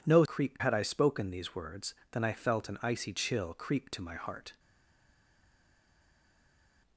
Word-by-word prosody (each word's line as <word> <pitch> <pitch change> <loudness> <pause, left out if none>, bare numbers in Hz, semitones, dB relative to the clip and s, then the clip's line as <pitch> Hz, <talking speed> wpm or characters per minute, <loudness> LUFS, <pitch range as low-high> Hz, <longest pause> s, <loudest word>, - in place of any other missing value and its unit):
No 165 +1 +10
creep 145 -3 0
had 130 -2 +3
I 105 - +3
spoken 120 -5 +3
these 90 -1 -7
words, - - -6 0.2
than 120 -2 0
I 110 - +1
felt 110 -3 0
an 100 - -7
icy 115 -3 -1
chill 100 -5 0
creep 135 +7 -2
to 100 - -6
my 85 -2 -9
heart. 80 - -9
115 Hz, 145 wpm, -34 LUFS, 100-130 Hz, 0.2 s, No